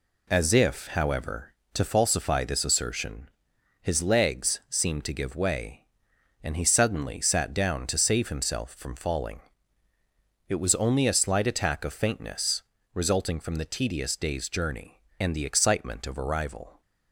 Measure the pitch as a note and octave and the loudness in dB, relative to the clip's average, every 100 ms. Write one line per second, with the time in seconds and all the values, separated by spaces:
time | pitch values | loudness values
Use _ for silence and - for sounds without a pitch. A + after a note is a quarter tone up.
0 | _ _ _ F2+ D#2 A#2+ F#2+ - - - | _ _ _ 2 6 6 4 0 -4 0
1 | D2 C2 A#1+ A1 - _ _ - F#2+ A2 | 0 0 -4 -10 -12 _ _ -2 2 4
2 | A2+ F#2 - C#2 C2 C#2+ C#2 - A#1+ - | 4 2 2 0 0 -2 0 0 0 -6
3 | A1 A1 - _ _ _ _ _ - D#2+ | -8 -10 -18 _ _ _ _ _ -2 0
4 | F2 A#2 F2+ B1+ - - _ - F2+ D2+ | 4 4 4 2 -2 -4 _ -2 0 -2
5 | - C#2+ C2+ D2+ F#2+ C#2+ A1 A#1 _ _ | -4 -4 -6 -2 0 0 -6 -14 _ _
6 | _ _ _ _ - D#2 E2+ - A#2 F2 | _ _ _ _ -6 0 2 4 2 0
7 | C2+ G#1+ - F2+ C#2 D#2 F#2+ C#2+ B1 D#2+ | -6 -4 0 0 0 -2 0 -2 -2 0
8 | - A2 A2+ D2 - A#1+ A1+ - C#2 - | 2 2 0 -4 -4 -4 -8 -10 -10 -6
9 | F2+ D#2+ A1+ - - _ _ _ _ _ | -2 -2 -4 -10 -20 _ _ _ _ _
10 | _ _ _ _ _ F#2 F2+ - A2 C3+ | _ _ _ _ _ -2 2 4 4 4
11 | B2+ - - F#2+ A2+ - F2 C#2+ D2 - | 4 2 2 2 2 0 -2 -2 -6 -2
12 | A2 - A1 - - - _ _ _ - | -2 -2 -10 -4 -2 -4 _ _ _ -2
13 | E2+ F#2+ - D#2+ - D#2+ D#2 - B2+ D#2+ | 2 2 2 -4 -4 -4 -4 -2 -2 -2
14 | C2 - D#2+ C2+ - - E2 A#1+ - _ | -4 -2 -2 -4 -4 -2 -2 -4 -12 _
15 | _ _ F#2 D#2 C#2 - G#2+ G#2 B1 A1 | _ _ -2 0 0 2 4 2 -2 -8
16 | - C2+ C2+ D#2 D2 A#1+ - _ _ _ | -8 -6 -2 -2 -2 -6 -16 _ _ _
17 | _ | _